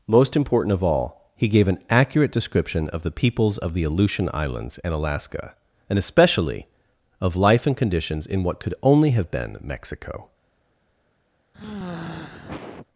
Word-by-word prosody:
Most 120 +7 +5
important 120 -8 +1
of 95 -1 -2
all, 85 -4 -2
he 120 - 0
gave 105 -2 +4
an 95 -2 0
accurate 135 +4 +4
description 80 -8 -2
of 85 -1 -8
the 85 - -4
peoples 110 - 0
of 90 -6 -6
the 90 -1 -2
Aleutian 90 +7 0
Islands 70 -4 -6
and 85 -2 -5
Alaska 75 -1 -6 0.4
and 100 - +1
especially 100 - +3 0.5
of 90 -1 -2
life 105 +8 +4
and 140 - +2
conditions 80 - -3
in 95 -1 -3
what 90 - -4
could - - -6
only 145 +3 +6
have 105 -9 -1
been - - -6
Mexico. - - -11
100 Hz, 145 wpm, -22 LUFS, 85-120 Hz, 0.5 s, only